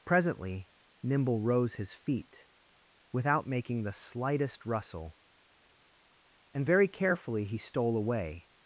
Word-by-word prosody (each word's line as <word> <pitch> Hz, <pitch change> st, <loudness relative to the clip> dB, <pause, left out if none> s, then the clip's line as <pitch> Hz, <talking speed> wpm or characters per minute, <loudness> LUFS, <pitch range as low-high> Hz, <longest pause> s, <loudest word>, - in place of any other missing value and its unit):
Presently 95 Hz, -, +2 dB, 0.3 s
Nimble 130 Hz, -3 st, +2 dB
rose 120 Hz, +1 st, +3 dB
his 100 Hz, -3 st, -5 dB
feet, -, -, -5 dB, 0.6 s
without 145 Hz, +4 st, +2 dB
making 120 Hz, -3 st, -2 dB
the 100 Hz, -, -4 dB
slightest 130 Hz, +5 st, -1 dB
rustle. 95 Hz, -8 st, -5 dB, 1.4 s
And 140 Hz, 0 st, -1 dB
very 185 Hz, +4 st, +7 dB
carefully 175 Hz, -, 0 dB
he 110 Hz, +3 st, -4 dB
stole 115 Hz, +1 st, 0 dB
away. 105 Hz, -7 st, -3 dB
120 Hz, 110 wpm, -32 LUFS, 105-140 Hz, 1.4 s, very